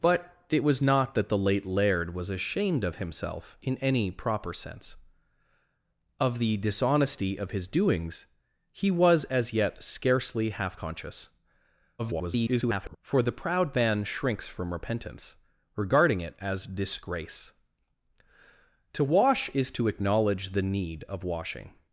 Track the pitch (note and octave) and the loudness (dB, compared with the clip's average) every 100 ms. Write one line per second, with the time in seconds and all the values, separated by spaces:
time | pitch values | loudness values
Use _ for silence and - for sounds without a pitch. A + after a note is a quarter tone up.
0 | E3+ F3 - - _ D3+ D3 C3 C#3 C3+ | 4 2 -2 -20 _ 2 4 4 4 4
1 | B2+ - G#2 G2+ G2 G2+ F#2 F#2+ G2+ F2+ | 2 0 0 2 2 2 0 2 4 2
2 | E2+ F2 F2+ F#2 - F#3 G3+ D3+ F#2+ - | 0 -4 -4 -4 -4 -2 0 2 0 -2
3 | F2 - E2 E2 - - - B2+ C3+ C3 | -6 -4 -6 -8 -12 -8 -4 -2 0 2
4 | G2+ - B2 G#2+ F2 - - - - - | 0 -2 -2 -2 -2 -6 -6 -10 -12 -12
5 | - _ _ _ _ _ _ _ _ _ | -20 _ _ _ _ _ _ _ _ _
6 | _ _ C3 A#2+ A2+ G#2+ G#2 - B2 D3 | _ _ -2 2 2 2 2 2 4 4
7 | C#3 - F#2+ G2 G2 G2+ F2+ E3 G3+ F#2 | 2 2 -2 -2 -4 -4 -2 0 2 0
8 | E2 - - _ _ _ _ - G3 F3 | -2 -8 -14 _ _ _ _ -2 0 4
9 | F3 E3+ - C3 A#2 A2 G2+ - - - | 6 6 2 -2 0 0 0 0 -4 0
10 | C3 B2+ - A#2 A2 - F#2+ - E2 D#2+ | 2 2 2 0 -2 -2 -6 -4 -8 -8
11 | - - - _ _ _ _ _ _ - | -6 -8 -8 _ _ _ _ _ _ -8
12 | A2+ E2 F2 A#2 A#2 B2 A#2 G2+ - - | -4 -2 0 0 2 2 2 0 -4 -18
13 | - C3+ A#2+ - E3 F3+ E3+ C3 A#2 G#2 | 0 2 2 -2 -2 0 0 2 2 2
14 | G2+ - C3+ G#2 - - F2+ E2+ - A#2 | -2 -2 -2 -4 -6 -6 -4 -4 -4 -6
15 | - - - - _ _ _ - G2 C3+ | -4 -6 -8 -10 _ _ _ -6 2 4
16 | E3 F#2+ E2 - G2 G2 - F#2+ G2 - | 4 2 -4 -8 -4 -4 -6 -4 -2 -4
17 | - F2 D#2 - - _ _ _ _ _ | -6 -8 -6 -10 -12 _ _ _ _ _
18 | _ _ _ _ - _ _ _ _ - | _ _ _ _ -20 _ _ _ _ -4
19 | C#3 F3 C4 C4 - C3+ B2+ - A2+ - | 2 4 4 2 -2 0 0 0 -2 0
20 | G2 G#2+ G#2+ F#2+ F#2+ G2 F#2+ G2 F2 D#2+ | 2 4 2 0 -2 -2 0 -2 -4 -8
21 | - F#2+ F2+ E2 E2 - G#1+ - _ | -10 -8 -4 -4 -6 -10 -14 -20 _